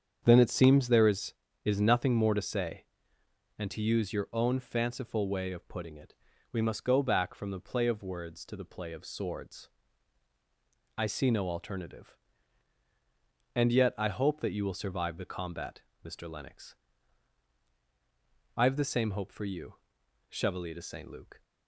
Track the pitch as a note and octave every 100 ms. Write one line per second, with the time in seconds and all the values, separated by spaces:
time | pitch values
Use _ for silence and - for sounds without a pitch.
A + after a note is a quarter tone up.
0 | _ _ B2 A#2+ A#2+ - C3 C#3 B2 A#2
1 | A2 G2 - _ _ _ - G2+ G#2 A#2+
2 | C3+ A#2+ A2 G#2 - G#2 F2 - _ _
3 | _ _ _ _ _ - G2+ - G#2+ A2+
4 | G#2 G#2 G2 A#2 A#2+ C3 - A#2 A#2+ -
5 | A#2+ A2+ G2+ F#2+ F#2 F2+ _ G2 E2 D2+
6 | D2+ - _ _ _ A#2 A2+ G#2+ - C3
7 | C3 G2 F2+ - G2+ F#2+ - B2 A#2+ G#2+
8 | G2 F2 E2+ E2 - F#2+ F2 - E2+ E2
9 | - - F#2 D#2 C#2+ - - _ _ _
10 | _ _ _ _ _ _ _ _ _ -
11 | A2 - C3 A2 F#2 E2+ - F#2+ E2+ B1
12 | - _ _ _ _ _ _ _ _ _
13 | _ _ _ _ _ B2+ A#2+ A#2+ B2+ -
14 | G#2+ G2 C#3 D3 A2 G2+ G2 F#2 G2 F2+
15 | E2+ E2+ F#2 - F2+ E2 C2+ - _ _
16 | E2+ - E2 D#2 C#2 - - _ _ _
17 | _ _ _ _ _ _ _ _ _ _
18 | _ _ _ _ _ - B2+ C#3 C#3+ B2+
19 | A2+ G2 G2 - G#2 F2+ D#2 - _ _
20 | _ _ _ - A2 F2+ F2 D#2+ - D#2+
21 | D2+ D2 - - _ _